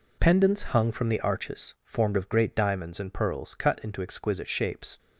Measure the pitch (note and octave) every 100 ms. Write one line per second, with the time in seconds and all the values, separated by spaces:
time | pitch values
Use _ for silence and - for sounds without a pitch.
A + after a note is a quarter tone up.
0 | _ _ E3+ F#3 F#3+ G3+ - A#2+ A2+ -
1 | A#2 A2+ G2+ G2 - - - _ _ -
2 | G#2+ G2 - A2 A2+ - G#2 G2 E2+ F2
3 | F#2+ - G#2 C#2+ - - D3 - A2 G#2
4 | F#2 - A2 F#2 - - G2+ F#2 - -
5 | _